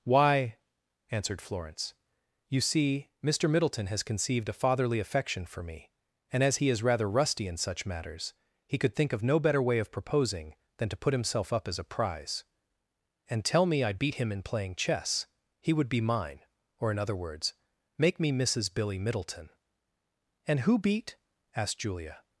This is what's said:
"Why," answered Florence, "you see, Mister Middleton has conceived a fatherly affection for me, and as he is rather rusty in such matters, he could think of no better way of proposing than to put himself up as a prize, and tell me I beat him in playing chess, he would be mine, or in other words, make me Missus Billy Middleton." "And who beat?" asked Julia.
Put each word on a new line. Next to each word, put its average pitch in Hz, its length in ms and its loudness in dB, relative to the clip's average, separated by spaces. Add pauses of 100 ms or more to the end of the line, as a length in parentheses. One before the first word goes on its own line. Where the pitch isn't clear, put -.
"Why," 135 540 4 (540)
answered 101 300 -2
Florence, 82 520 -8 (560)
"you 135 100 2
see, 143 520 0 (100)
Mister 151 260 0
Middleton 151 400 2
has 101 140 -2
conceived 113 480 -2
a 104 40 -6
fatherly 123 460 2
affection 98 460 -2
for - 160 -12
me, 82 300 -12 (400)
and 131 120 2
as 135 140 4
he 143 120 2
is 117 120 2
rather 113 280 2
rusty 113 380 0
in 85 100 -6
such - 280 -6
matters, 85 480 -8 (340)
he 135 120 -2
could 131 160 2
think 151 180 2
of 107 80 -4
no 135 180 4
better 143 220 4
way 120 160 4
of 107 140 -2
proposing 98 640 -2 (220)
than 110 120 -2
to - 80 -6
put - 160 0
himself 120 400 -2
up 110 140 -2
as 90 100 -6
a 90 60 -8
prize, 87 600 -4 (840)
and 110 160 -2
tell 180 220 4
me 147 160 2
I 104 100 0
beat 139 220 -2
him 113 160 -2
in 98 100 -4
playing 98 340 -4
chess, - 520 -2 (320)
he 160 140 0
would 151 160 2
be 117 120 0
mine, 104 400 -2 (380)
or 113 100 0
in 107 80 0
other 104 180 -2
words, 82 380 -6 (460)
make 165 200 2
me 156 120 2
Missus 127 380 0
Billy 104 280 -2
Middleton." 95 540 -4 (960)
"And 147 140 2
who 214 180 4
beat?" 202 360 0 (400)
asked 107 220 -2
Julia. 85 460 -6 (160)